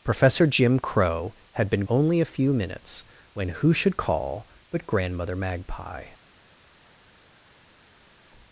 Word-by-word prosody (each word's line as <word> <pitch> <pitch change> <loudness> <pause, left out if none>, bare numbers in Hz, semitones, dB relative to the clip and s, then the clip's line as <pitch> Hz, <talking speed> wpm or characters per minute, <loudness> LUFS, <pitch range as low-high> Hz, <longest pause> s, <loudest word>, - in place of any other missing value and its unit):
Professor 135 +5 +6
Jim 130 -2 +3
Crow 85 -6 -2 0.2
had 115 -4 -2
been 100 -2 -1
only 155 +7 +2
a - - +2
few 135 -1 -1
minutes 110 -9 +1 0.3
when 95 -3 -6
who 150 - +1
should 190 +3 +2
call - - -4 0.2
but 170 0 -6
Grandmother 90 -3 -4
Magpie. 90 -1 -9
115 Hz, 115 wpm, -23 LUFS, 90-145 Hz, 0.3 s, Professor